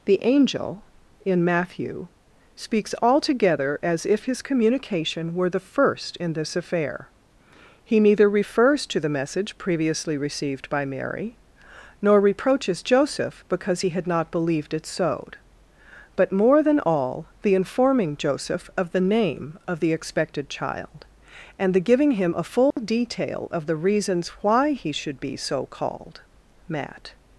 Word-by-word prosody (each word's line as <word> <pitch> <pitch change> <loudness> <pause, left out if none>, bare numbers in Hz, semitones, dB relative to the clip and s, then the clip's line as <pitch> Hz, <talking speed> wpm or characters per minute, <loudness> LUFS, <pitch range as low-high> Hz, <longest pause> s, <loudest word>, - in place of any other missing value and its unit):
The 195 -1 +3
angel 240 - +2 0.4
(in 180 -2 +3
Matthew) 175 0 -2 0.5
speaks 215 -3 -3
altogether 225 - +3
as 165 -2 0
if 215 +1 +1
his 255 -2 -3
communication 200 - -1
were 180 0 +1
the 190 - -1
first 270 +8 0
in 170 -2 -4
this 155 +1 -5
affair: 175 -1 -4 0.7
he 220 -2 +3
neither 210 0 +7
refers 230 +7 +3
to 190 - -2
the 155 - -1
message 150 +8 -4
previously 160 -3 -1
received 145 -1 -5
by 145 -1 -1
Mary, 170 - -7 0.6
nor 205 0 +6
reproaches 200 -2 +1
Joseph 270 +3 +1
because 185 0 -2
he 190 - +1
had 185 0 -4
not 165 -2 -1
believed 165 -3 -1
it; 155 0 -4
sowed - - -3 0.8
but 190 -1 +3
more 245 +10 +6
than 300 -1 +3
all, 155 0 -1
the 200 -3 +4
informing 205 - +2
Joseph 145 +5 -3
of 185 -2 -2
the 185 - +1
name 185 - 0
of 180 -2 -5
the 165 -1 +1
expected 155 -3 -4
child, - - -8 0.5
and 190 -1 +1
the 190 - +5
giving 250 - +4
him 185 -8 0
a 170 - -2
full 275 - +2
detail 225 +2 -3
of 170 -2 -5
the 165 0 -1
reasons 190 0 0
why 245 +8 +4
he 180 - -5
should 145 -2 -6
be 140 -1 -7
so - - -3
called, - - -9 0.5
(Matt. - - -9
185 Hz, 145 wpm, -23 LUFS, 160-220 Hz, 0.8 s, neither